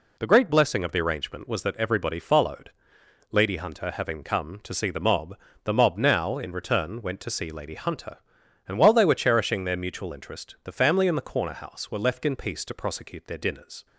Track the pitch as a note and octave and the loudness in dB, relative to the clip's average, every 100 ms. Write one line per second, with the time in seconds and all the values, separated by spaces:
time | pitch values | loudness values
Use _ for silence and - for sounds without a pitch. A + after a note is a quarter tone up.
0 | _ _ A2 A3 G#3 D3+ D3 G#2 F2 F2+ | _ _ 6 6 6 4 4 0 0 0
1 | E2 D#2 - - - A2 G2 - A2 G#2+ | 0 -2 -6 -10 -6 -4 -4 -2 0 0
2 | D#2+ E2+ - D3+ F2 C#2+ - _ _ _ | 0 -4 4 4 4 -4 -18 _ _ _
3 | _ _ _ G#2 G#2+ E2+ F2 - F#2 - | _ _ _ 2 2 0 -6 -6 -6 -4
4 | F2+ D#2 - F#2+ D2+ G2+ - F#2+ G2 E2 | -6 -6 -2 -2 -2 -12 -6 -4 -2 0
5 | G2 F2+ D#2+ G2 - _ - A2+ A2+ F2 | 2 2 0 -16 -20 _ 0 4 4 4
6 | C3+ F#2+ E2+ C#3 G2 F2 - A2 D#2+ A2+ | 2 2 0 -4 -6 -8 0 0 0 -6
7 | G2 F#2+ - - E2 D#2 D2+ D#2 - E3+ | -6 -6 -6 -6 -6 -8 -10 -6 -6 -6
8 | - - _ _ _ _ - G2+ F3 A#3 | -10 -16 _ _ _ _ -8 6 6 8
9 | F#3 C3 B2+ A#2 - G2+ F#2 F2+ F2+ - | 4 4 4 4 2 -2 -2 -2 -4 -6
10 | F#2 C#2+ - D#2+ - - - - C3 F#3 | -8 -10 -12 -14 -14 -14 -14 0 2 4
11 | F#3+ D3+ - C3 E2+ - - - - G#2+ | 2 0 -2 -2 -2 -6 -14 -12 -8 -2
12 | A#2 - D3 C3+ G#2+ E2 - - G#2 - | -2 0 -4 -4 -6 -6 -10 -6 -6 -6
13 | - D#2+ - E2 F#2+ C#2 - - _ | -10 -14 -10 -6 -4 -6 -16 -20 _